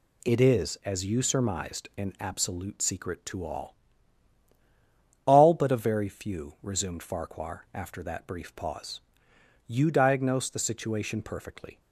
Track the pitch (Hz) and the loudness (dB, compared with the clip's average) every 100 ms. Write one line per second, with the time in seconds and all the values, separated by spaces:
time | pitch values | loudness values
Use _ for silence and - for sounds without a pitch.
0 | _ _ - 120 131 113 80 - 104 95 | _ _ 0 6 6 6 0 -6 -6 -4
1 | 98 117 131 135 117 82 69 - - - | -2 0 0 0 0 -2 -6 -10 -12 -8
2 | 98 - 101 95 - 90 98 - - 95 | -8 -6 -8 -4 -4 -4 -8 -4 -6 -4
3 | 87 82 - 95 80 73 - _ _ _ | -8 -8 -8 -8 -6 -8 -10 _ _ _
4 | _ _ _ _ _ _ _ _ _ _ | _ _ _ _ _ _ _ _ _ _
5 | _ _ - 139 156 165 135 127 113 107 | _ _ 8 10 10 6 2 2 2 0
6 | 101 - 107 87 73 - - 95 95 85 | -4 -6 -8 -6 -8 -12 -6 -4 -4 -8
7 | - 87 80 - 80 85 _ 98 90 - | -8 -8 -8 -8 -10 -10 _ -12 -10 -10
8 | 85 80 - 87 78 - 82 - - - | -10 -10 -8 -10 -10 -8 -6 -6 -12 -16
9 | _ _ _ _ _ _ - 117 156 147 | _ _ _ _ _ _ -6 0 2 4
10 | 135 135 131 131 - - - 113 113 110 | 4 4 2 0 -2 -6 -6 -4 -4 -4
11 | 104 110 - 87 - - - - _ | -4 -6 -6 -10 -10 -16 -20 -20 _